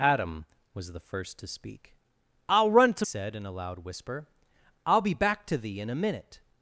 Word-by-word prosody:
Adam 90 - +2 0.3
was 90 -3 -11
the 85 - -11
first 95 +2 -9
to - - -14
speak. - - -13 0.5
"I'll 215 +2 +6
run 240 0 +8
to 210 - -2
Said, 105 - -4
in 105 -1 -10
a 100 - -9
loud 90 -1 -9
whisper. 90 - -10 0.6
"I'll 220 - +6
be 210 -3 0
back 205 +3 0
to 160 - -1
thee 105 -6 -9
in 105 - -7
a 120 - -5
minute." 210 +9 -4
110 Hz, 200 wpm, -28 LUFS, -, 0.6 s, run